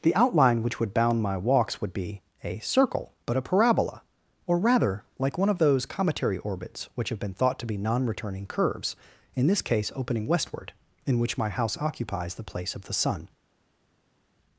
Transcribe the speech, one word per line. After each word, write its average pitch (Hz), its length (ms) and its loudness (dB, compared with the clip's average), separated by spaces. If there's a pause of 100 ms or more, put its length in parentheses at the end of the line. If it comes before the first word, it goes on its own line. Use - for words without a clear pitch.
The 160 120 4
outline 151 480 6
which 117 160 -2
would 104 140 -2
bound 117 280 4
my 98 160 0
walks 117 420 2
would 98 140 -4
be, 101 280 -6 (220)
a 95 160 -4
circle, - 520 0 (160)
but 123 100 0
a 131 40 2
parabola, 156 600 2 (460)
or 175 100 2
rather 170 460 2 (160)
like 135 180 -2
one 196 120 2
of 190 100 -2
those 139 260 4
cometary 147 540 -2
orbits 98 560 -6
which 117 140 -4
have 110 100 -4
been 98 160 -4
thought 123 240 0
to 120 80 -6
be 107 100 -4
non 113 300 0
returning 98 400 -6
curves, - 480 -2 (400)
in 127 100 2
this 196 160 2
case 107 340 0
opening 120 300 -4
westward, - 480 -4 (320)
in 127 140 2
which 117 180 -2
my 110 120 0
house 113 280 -2
occupies 101 580 -4
the 110 80 -10
place - 300 -6
of 101 120 -10
the - 80 -6
sun. 87 340 0 (1300)